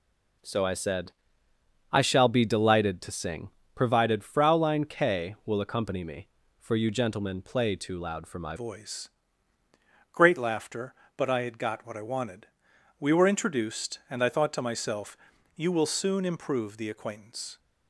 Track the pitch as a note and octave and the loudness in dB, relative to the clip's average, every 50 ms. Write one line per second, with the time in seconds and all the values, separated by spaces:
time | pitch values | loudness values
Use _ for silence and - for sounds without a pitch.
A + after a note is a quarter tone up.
0 | _ _ _ _ _ _ _ _ _ - - G#2 F#2+ F#2 F#2 - - G2+ F#2+ F#2 | _ _ _ _ _ _ _ _ _ -4 -2 0 0 0 -2 -2 -2 -2 -2 -2
1 | F2+ F2+ _ _ _ _ _ _ _ _ _ _ _ _ _ _ _ _ - C#3+ | -6 -8 _ _ _ _ _ _ _ _ _ _ _ _ _ _ _ _ 2 2
2 | C#3 - - C3+ B2+ A#2+ A2 B2 A#2 G2+ A#2 G#2+ A2 A2 A2 A2 G#2 G2+ F#2 E2+ | 2 4 4 6 4 6 6 4 2 4 2 2 4 6 6 6 4 2 -2 -4
3 | - - - - - F#2 E2 D#2+ F2 - _ _ _ _ _ - C3 A#2+ B2 A#2 | -10 -12 -10 -8 -6 -6 -8 -8 -12 -16 _ _ _ _ _ -2 0 2 4 4
4 | A#2 A2+ A2 G#2 - - - D3+ D3 D#3 E3 E3 D#3+ D#3 D3+ D3+ D3 D3 - - | 4 4 2 -2 -2 -4 0 2 4 4 4 4 2 2 0 0 -2 -4 -2 -2
5 | D3 B2 G2 F2+ E2+ E2+ G#2+ _ _ - G#2+ G2+ G2+ - - A#2+ A2+ - F#2 F#2 | 0 0 0 -2 -2 -6 -10 _ _ -2 -2 -2 -2 -2 -4 -4 -4 -2 -6 -6
6 | F2 D#2+ D2 C#2+ G#2 _ _ _ _ _ _ _ - - A#2 A2+ A2+ A2 G2+ B2 | -6 -8 -10 -12 -16 _ _ _ _ _ _ _ -4 -2 0 2 2 0 2 0
7 | A#2+ A2+ G#2 A2 G2+ G2 F#2 F#2+ - - - B2+ A#2 G#2+ G2 F2 - - F#2 F2 | 0 0 0 -2 -4 -4 -4 -6 -10 -4 -2 0 0 0 -2 -4 -6 -10 -8 -8
8 | E2+ E2 E2 D#2 E2 - - F2+ E2 D#2 D#2+ - A#2+ A#2 G2 G2+ G#2+ - - - | -6 -8 -8 -8 -10 -12 -12 -10 -10 -8 -10 -10 -10 -12 -12 -14 -14 -14 -12 -12
9 | - - _ _ _ _ _ _ _ _ _ _ _ _ _ _ _ _ _ _ | -14 -16 _ _ _ _ _ _ _ _ _ _ _ _ _ _ _ _ _ _
10 | _ _ _ - E3+ F3 F3 C#3 A#2+ A#2 A2+ G#2 - - - A#2+ A#2+ C3 _ _ | _ _ _ 6 6 6 6 4 -2 -2 -2 -4 -6 -10 -10 -10 -10 -10 _ _
11 | _ _ _ - C#3 B2 C3 B2 B2 A#2+ A2+ A2+ B2+ A2+ A2 - - A#2 A2 G#2+ | _ _ _ -4 -2 0 0 -2 -2 -6 -6 -6 -4 -4 -4 -6 -12 -14 -12 -12
12 | G#2 A2+ B2+ C3 B2 G#2 F#2 G2+ - _ _ _ _ _ _ _ _ _ _ _ | -8 -6 -6 -6 -6 -6 -10 -18 -20 _ _ _ _ _ _ _ _ _ _ _
13 | D3 C#3+ D#3+ E3+ F3+ G3 G3+ - - G#3+ C#3+ B2 A2 A2+ - - - - - - | 2 4 6 8 6 6 6 2 0 0 0 0 -2 -2 -6 -8 -10 -10 -12 -14
14 | _ _ C3+ B2 B2 B2 - D#3 D3+ D3 - - B2+ A#2+ A#2 - - C3 A2 G#2 | _ _ 0 2 2 2 4 2 0 0 0 -4 -4 -4 -6 -4 -4 -4 -6 -6
15 | G2+ - - _ - _ _ _ _ _ _ - D#3 F3+ F3+ E3 D#3 D3+ - - | -8 -12 -18 _ -20 _ _ _ _ _ _ -4 -2 0 2 2 2 2 0 -2
16 | - G3 F#3+ G3 F#3 F3+ E3+ - - - D3 B2 A2 G#2 G#2 A2 A2+ G#2+ G#2+ - | -2 0 0 0 -2 -2 -4 -4 -4 -2 -2 -2 -2 -4 -8 -8 -8 -8 -8 -6
17 | - A#2+ G#2 G#2+ G#2 A2 - - - - - _ _ _ _ _ _ | -8 -8 -8 -8 -16 -16 -14 -12 -12 -12 -14 _ _ _ _ _ _